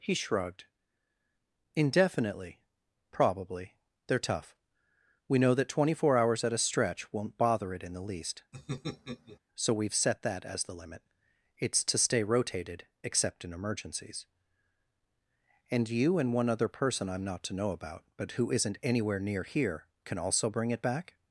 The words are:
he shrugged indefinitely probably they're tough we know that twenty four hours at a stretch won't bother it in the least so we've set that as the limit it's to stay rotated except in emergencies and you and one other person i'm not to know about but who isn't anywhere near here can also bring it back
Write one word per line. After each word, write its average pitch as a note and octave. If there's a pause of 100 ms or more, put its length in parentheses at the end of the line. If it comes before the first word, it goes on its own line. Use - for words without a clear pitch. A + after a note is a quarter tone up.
he F#3+
shrugged F#2 (1080)
indefinitely C3 (500)
probably F#2 (300)
they're B2+
tough F2 (720)
we C3+
know B2+
that C3+
twenty D3+
four C#3+
hours A#2
at A#2
a A2+
stretch -
won't G#2+
bother A2+
it F#2
in F2+
the F2+
least F2 (1160)
so -
we've G#2+
set -
that F#2+
as F#2
the F#2
limit E2+ (560)
it's -
to -
stay A2+
rotated G2 (160)
except -
in F2+
emergencies F#2 (1400)
and A#2+
you C3
and B2
one A#2+
other A2+
person A2+
i'm F#2
not F#2+
to G2
know G2
about E2 (120)
but G2
who A#2+
isn't A2
anywhere G#2+
near G2
here G2 (180)
can -
also F#2+
bring A2+
it A#2
back B2+ (140)